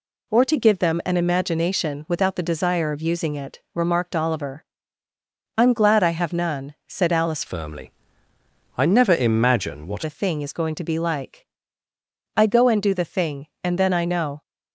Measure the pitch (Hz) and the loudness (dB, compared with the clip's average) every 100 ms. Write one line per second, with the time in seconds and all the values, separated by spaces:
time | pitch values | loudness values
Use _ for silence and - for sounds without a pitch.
0 | _ _ _ 220 262 262 220 196 165 165 | _ _ _ 2 2 4 2 4 0 0
1 | - 180 175 180 180 165 170 196 160 143 | 0 0 2 0 0 -2 -2 -2 -4 -6
2 | 156 175 196 185 170 160 180 175 156 147 | -6 -2 0 -2 -4 -2 0 0 -2 -2
3 | 160 170 156 147 135 - _ 170 170 175 | -2 -2 -2 -4 -8 -14 _ -4 0 0
4 | 175 165 165 156 143 143 _ _ _ _ | -2 -2 -2 -2 -6 -10 _ _ _ _
5 | _ _ _ _ _ - 247 233 208 214 | _ _ _ _ _ 2 2 4 4 4
6 | 175 165 170 170 175 143 139 - _ - | 2 0 -2 -2 -2 -4 -8 -16 _ -2
7 | 170 165 165 156 - 87 78 73 65 _ | 0 2 0 -4 -6 -6 -6 -8 -14 _
8 | _ _ _ _ _ _ _ - 151 214 | _ _ _ _ _ _ _ -2 2 4
9 | 226 165 120 110 123 120 82 73 78 101 | 4 4 4 4 4 2 -2 -8 -8 -6
10 | 156 - 196 151 143 - 160 156 160 160 | -6 -4 -4 -4 -6 -4 -4 -4 -4 -4
11 | 170 151 131 - _ _ _ _ _ _ | -2 -4 -8 -18 _ _ _ _ _ _
12 | _ _ _ - 214 233 247 214 202 185 | _ _ _ 0 4 4 4 4 2 0
13 | 170 - 165 143 143 _ 180 180 190 175 | -2 -2 -2 -4 -12 _ -2 0 2 2
14 | 170 175 151 147 _ _ _ | 0 -2 -2 -6 _ _ _